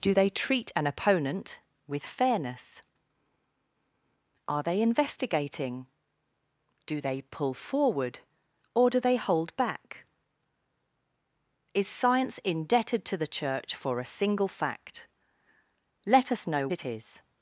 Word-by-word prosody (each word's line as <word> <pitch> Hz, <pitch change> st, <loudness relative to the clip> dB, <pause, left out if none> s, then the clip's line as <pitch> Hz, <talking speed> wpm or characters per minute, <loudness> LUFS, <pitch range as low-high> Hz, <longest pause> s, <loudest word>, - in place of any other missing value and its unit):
Do 195 Hz, 0 st, +3 dB
they 195 Hz, 0 st, +6 dB
treat 250 Hz, +4 st, 0 dB
an 150 Hz, -, +2 dB
opponent 165 Hz, +1 st, 0 dB, 0.2 s
with 145 Hz, 0 st, -6 dB
fairness? 195 Hz, -, -1 dB, 1.7 s
Are 145 Hz, 0 st, -1 dB
they 175 Hz, +6 st, +1 dB
investigating? 155 Hz, -, 0 dB, 1.0 s
Do 150 Hz, -, -3 dB
they 135 Hz, -1 st, -3 dB
pull 135 Hz, 0 st, -4 dB
forward 195 Hz, -, 0 dB, 0.5 s
or 245 Hz, +1 st, +6 dB
do 255 Hz, 0 st, +3 dB
they 250 Hz, 0 st, +4 dB
hold 170 Hz, -8 st, 0 dB
back? 255 Hz, -2 st, -3 dB, 1.7 s
Is 200 Hz, -1 st, +2 dB
science 255 Hz, +3 st, +2 dB
indebted 210 Hz, +7 st, +1 dB
to 195 Hz, -, -2 dB
the 155 Hz, -3 st, -2 dB
Church 135 Hz, -3 st, -3 dB
for 125 Hz, -3 st, -3 dB
a 125 Hz, -, -6 dB
single 200 Hz, +4 st, 0 dB
fact? -, -, -6 dB, 1.0 s
Let 255 Hz, +2 st, +6 dB
us 235 Hz, -7 st, 0 dB
know 145 Hz, -4 st, 0 dB
it 175 Hz, -, -1 dB
is. 115 Hz, -4 st, -8 dB
180 Hz, 115 wpm, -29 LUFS, -, 1.7 s, they